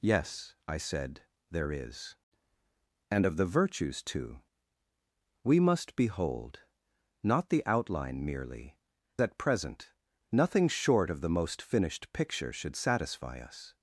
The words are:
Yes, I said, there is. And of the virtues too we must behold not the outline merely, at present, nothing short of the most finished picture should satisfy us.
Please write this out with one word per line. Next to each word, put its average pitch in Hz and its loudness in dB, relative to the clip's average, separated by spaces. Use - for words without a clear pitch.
Yes, - 0
I 78 -4
said, 71 -6
there 78 -2
is. 64 -10
And 101 4
of 87 2
the 92 2
virtues 90 0
too 60 -6
we 151 6
must 175 2
behold 73 -2
not 120 2
the 156 2
outline 73 0
merely, 65 -8
at 117 0
present, 85 -2
nothing 175 4
short 107 4
of 76 -4
the 80 -2
most 85 0
finished - -2
picture - -4
should - -8
satisfy 65 -4
us. - -18